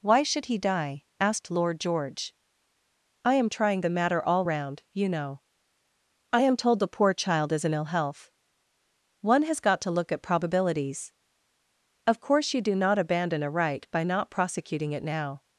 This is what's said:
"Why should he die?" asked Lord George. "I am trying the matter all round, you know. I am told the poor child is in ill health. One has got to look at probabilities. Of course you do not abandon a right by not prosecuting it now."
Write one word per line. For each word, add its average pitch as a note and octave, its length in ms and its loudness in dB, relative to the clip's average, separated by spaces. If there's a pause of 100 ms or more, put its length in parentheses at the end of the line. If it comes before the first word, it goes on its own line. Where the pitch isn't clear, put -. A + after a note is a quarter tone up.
"Why A3+ 220 4
should D4 220 -2
he A#3 120 -2
die?" E3 480 -2 (140)
asked G#3 320 0
Lord E3+ 280 0
George. E3 540 -4 (880)
"I B3+ 120 4
am B3+ 140 2
trying G3+ 320 0
the F3 80 0
matter F3 340 0
all F3+ 220 2
round, D3 480 -4
you G3 180 -2
know. C#3+ 320 -4 (920)
I A#3+ 100 4
am C4 140 4
told A#3 240 2
the F#3+ 80 0
poor G3 260 2
child D#3 380 0
is D#3 120 0
in D#3 100 0
ill D3+ 120 -2
health. D3+ 460 -4 (880)
One A#3+ 220 4
has D#4 180 0
got F#3+ 220 2
to F#3 100 -4
look E3+ 200 0
at D3+ 100 -4
probabilities. E3+ 920 -2 (960)
Of A3+ 120 2
course D4 340 2
you B3+ 80 0
do G3+ 120 0
not G3 240 2
abandon F3 460 0
a C#3+ 60 -2
right D#3 420 -2
by E3 120 -2
not F3+ 260 -2
prosecuting D#3 640 -4
it D3 100 -8
now." D3 380 -6 (160)